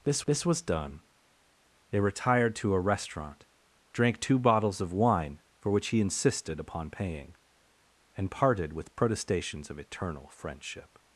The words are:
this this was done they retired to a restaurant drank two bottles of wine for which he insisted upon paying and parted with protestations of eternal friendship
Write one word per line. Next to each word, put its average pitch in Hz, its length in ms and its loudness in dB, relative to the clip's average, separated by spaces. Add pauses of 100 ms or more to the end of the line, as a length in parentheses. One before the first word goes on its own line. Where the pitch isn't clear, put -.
this 143 220 0
this 147 220 0
was 170 160 2
done 76 400 -2 (880)
they 104 100 0
retired 117 560 2
to 101 180 0
a 92 60 4
restaurant 90 680 -4 (460)
drank 120 280 2
two 135 180 4
bottles 110 420 4
of 90 140 -2
wine 90 480 2 (160)
for 101 140 -2
which 101 160 2
he 113 120 2
insisted 95 600 0
upon 80 320 -8
paying 80 420 -8 (840)
and 95 140 -4
parted 95 420 2
with 80 220 -10
protestations 95 800 -2
of 73 80 -12
eternal 73 480 -10
friendship - 720 -14 (160)